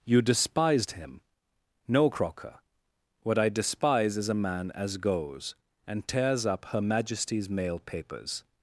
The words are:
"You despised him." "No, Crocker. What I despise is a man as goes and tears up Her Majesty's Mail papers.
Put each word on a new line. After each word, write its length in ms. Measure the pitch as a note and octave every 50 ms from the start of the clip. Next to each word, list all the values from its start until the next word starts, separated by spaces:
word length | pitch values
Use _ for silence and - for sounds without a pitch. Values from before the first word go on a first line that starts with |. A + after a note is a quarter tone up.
| _
"You 200 | A#2 A#2+ B2 A2+
despised 680 | A#2 A#2+ - - - _ D#3 D#3+ D#3+ D3+ B2+ G#2+ - -
him." 280 | F2+ D#2 C2+ C2 C#2+ _ _ _ _ _ _ _ _ _ _ _ _ _
"No, 220 | - A#2 C#3 D3+
Crocker. 540 | C#3+ - - F2+ D#2+ - - - - - - _ _ _ _ _ _ _ _ _ _ _ _
What 140 | _ A2 A2
I 120 | A2 G#2+ A2
despise 680 | G#2 A2 G#2+ - - _ - D3 C3+ A#2 A2 G#2+ G#2
is 120 | G#2+ G#2 G#2+
a 140 | G#2+ G#2+
man 280 | G2+ F#2+ F2+ F2+ F2+ F#2
as 260 | - - G2+ G2 G2
goes 600 | F#2+ F#2 G#2 F#2+ E2+ D2+ C#2+ C2+ C2+ - - - _ _ _ _ _ _ -
and 180 | G#2+ G#2+ -
tears 400 | - - C3 B2+ C3+ C3+ B2 A2
up 200 | G#2+ F#2+ - -
Her 140 | - - G#2+
Majesty's 720 | G2+ G#2 A2 A2+ A#2 A2+ A2+ - - - A2+ A2 G2+ F#2+
Mail 300 | G2+ F#2+ F#2 F2+ E2+ E2+
papers. 640 | _ - - E2 D#2 - D2+ A1+ G#1 - - - _ _ _ _